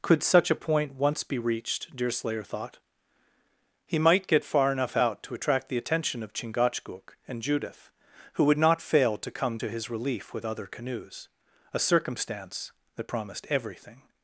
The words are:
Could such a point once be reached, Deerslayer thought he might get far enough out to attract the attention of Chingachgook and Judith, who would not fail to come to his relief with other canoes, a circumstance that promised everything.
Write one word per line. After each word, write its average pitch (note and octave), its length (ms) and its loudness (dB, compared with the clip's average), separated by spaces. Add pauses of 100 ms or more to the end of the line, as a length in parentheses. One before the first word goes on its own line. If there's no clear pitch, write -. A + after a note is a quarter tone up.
Could D#3+ 220 4
such - 260 6
a E3 60 2
point D3+ 400 -2
once C#3+ 280 0
be - 140 -4
reached, A#2 580 -4
Deerslayer A#2 480 -2
thought G#2+ 360 -8 (1040)
he D#3+ 140 0
might E3+ 260 6
get D3+ 200 4
far C#3 260 2
enough C3 240 -2
out A#2 260 2
to - 120 -10
attract C3 340 -2
the B2+ 100 -4
attention C3 460 -4
of G#2 80 -12
Chingachgook A2+ 880 -4 (100)
and A#2+ 140 -6
Judith, B2 500 -4 (440)
who D#3 100 4
would D3 120 6
not D#3+ 240 4
fail B2 360 2
to - 120 -8
come A2+ 300 -4
to A2+ 100 -4
his A2+ 220 -6
relief A#2+ 420 -4
with A2+ 140 -6
other A2 220 -6
canoes, A#2+ 600 -10 (460)
a B2+ 60 0
circumstance A2 920 -2 (260)
that A#2 100 -6
promised G#2+ 420 -6
everything. A#2+ 540 -6 (200)